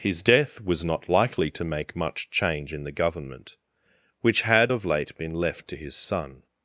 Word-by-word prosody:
His 90 -4 -1
death 120 +4 +5
was 90 -5 -2
not 80 -1 -3
likely 75 - +2
to 85 - -6
make 75 -2 -6
much - - -5
change 75 -2 -1
in 75 -1 -8
the 70 - -8
government, 70 -5 -4 0.6
which 115 -2 +4
had 115 +1 +6
of 125 -5 -1
late 75 -4 -2
been 80 0 -7
left 85 +1 -3
to - - -9
his - - -10
son. 65 -2 -3
85 Hz, 190 wpm, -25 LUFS, 75-105 Hz, 0.6 s, had